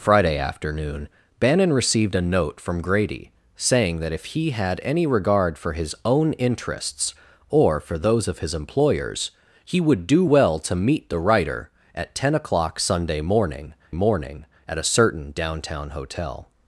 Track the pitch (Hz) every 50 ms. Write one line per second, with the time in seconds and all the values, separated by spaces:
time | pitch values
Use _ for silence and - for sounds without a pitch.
0 | - 107 104 104 95 82 76 71 69 69 - - - 78 76 78 78 73 69 71
1 | 76 - _ _ _ _ _ _ 113 123 151 190 190 180 147 127 110 - - 113
2 | 110 98 95 92 87 87 92 92 82 76 - - - - 87 87 82 90 95 107
3 | 107 85 - - - - _ _ _ _ _ - - - 131 123 110 87 85 82
4 | 80 80 80 80 - - - 156 160 160 123 110 98 92 92 - - 123 147 170
5 | 170 147 131 107 85 104 101 101 92 85 78 - - 87 78 82 82 73 - -
6 | _ - 131 147 160 160 - - 123 123 117 - - - 71 - - - - -
7 | - - - _ - - _ _ _ _ - 156 139 90 78 73 - - 87 80
8 | 80 107 117 117 101 - 90 - - 87 82 80 76 - - 135 147 147 101 71
9 | 67 55 50 - - - _ _ _ _ _ _ _ - - 180 170 151 135 92
10 | 85 90 139 185 185 147 143 143 127 90 78 78 - - - 87 95 123 156 -
11 | _ _ - 82 82 101 110 104 82 71 64 58 57 - _ _ _ _ _ -
12 | 82 - _ - - 139 156 147 - - 101 85 80 80 - - - - 98 87
13 | 85 80 78 76 76 87 101 113 104 78 69 65 76 67 - _ _ _ - 82
14 | 98 113 107 85 67 64 73 73 - _ _ _ _ - 80 80 78 - - -
15 | 113 104 - 80 71 71 71 - 80 80 80 78 - - 80 73 73 71 67 71
16 | 67 - - - 85 69 - - - _ _ _ _